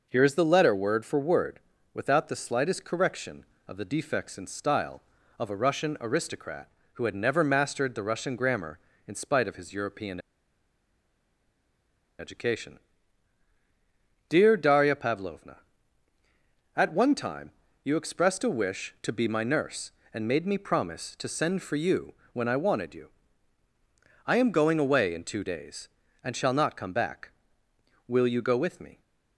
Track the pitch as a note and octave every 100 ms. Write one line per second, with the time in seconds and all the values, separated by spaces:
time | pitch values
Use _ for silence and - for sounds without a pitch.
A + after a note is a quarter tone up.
0 | _ B2+ C#3 D#3 D#3+ F3+ D#3 G2 G2+ A2
1 | - D3 C#3+ D#3 D2 - _ _ _ -
2 | - C#3+ D#3+ B2+ - A#2+ D3+ F#3 - F3
3 | F3+ - - C#2+ - _ - F#2+ F#2+ D#3
4 | - G#2+ - - F#2 - D3 C3+ D2 C2
5 | _ _ _ - A2 G2+ C3 C3+ D#3 D3+
6 | A2+ D#3 - - - D2 C#2 _ _ -
7 | A2+ G2 A#2 D3 D3+ C#3 C#3+ - C3+ A2+
8 | G2+ A2 C#3+ A#2 B2+ A#2 D#2 D#2 _ _
9 | - G#2 - C#3 G2 F#2+ F2 G2 G2+ -
10 | G#2 F2+ - _ _ _ _ _ _ _
11 | _ _ _ _ _ _ _ _ _ _
12 | _ - E2 - B2 A2 - - _ _
13 | _ _ _ _ _ _ _ _ _ _
14 | _ _ _ E3 G#3+ G#3+ D3 C#3+ C#3+ C#3
15 | A#2 G#2 F#2 D2 D2 C2+ _ _ _ _
16 | _ _ _ _ _ _ _ - F3+ D#3+
17 | C4 C#4 F#2+ C#2+ D2 _ _ _ C3 D#3+
18 | - - F3+ F#3 B3 C3+ F#2+ F#2+ - _
19 | - A2+ A#2 A2 A2+ D3 F#2 - - _
20 | _ A2+ A2 C#3+ F3+ G3 - E3 F#2 E2
21 | - - - - D#3 F#3+ - D3 E3+ B2+
22 | D2 _ _ A#2+ A#2+ C3 F#3+ C#3 E2 E2
23 | C#2+ _ _ _ _ _ _ _ _ _
24 | _ _ - G3+ B3+ D#3+ D3+ D#3+ C3+ C#3
25 | F#2+ E2 E2 G#2+ F#2+ E2 D2 - - _
26 | _ _ C3 A#2+ C3+ C3+ C#3 - F#2+ F#2+
27 | F2+ - - _ _ _ _ _ _ _
28 | - B2 B2 A#2+ A2+ A#2+ - - D2+ -
29 | _ _ _